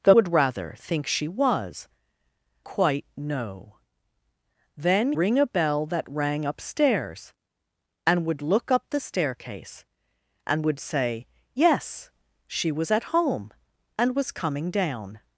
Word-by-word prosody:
The 195 - +10
would 195 -5 +6
rather 135 -6 +2
think 155 -4 -4
she 150 - 0
was, 200 - -1 0.8
quite 150 -7 +1
know. 115 -9 -6 1.0
Then 190 - +3
ring 205 +9 +3
a 285 - +6
bell 155 - +1
that 170 +1 -3
rang 145 +1 -2
upstairs, 180 - -1 0.7
and 175 0 +4
would 160 -3 -2
look 200 - +1
up 250 - +3
the 290 - -1
staircase, 150 - -5 0.6
and 155 +2 0
would 155 -2 +1
say, 120 -5 -2 0.3
yes, 345 - +2 0.4
she 165 - -1
was 160 +5 -3
at 220 +8 +1
home, 335 -1 +1 0.5
and 250 +2 +2
was 275 -2 -1
coming 160 +1 -3
down. 120 - -3
160 Hz, 130 wpm, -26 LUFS, 145-215 Hz, 1.0 s, The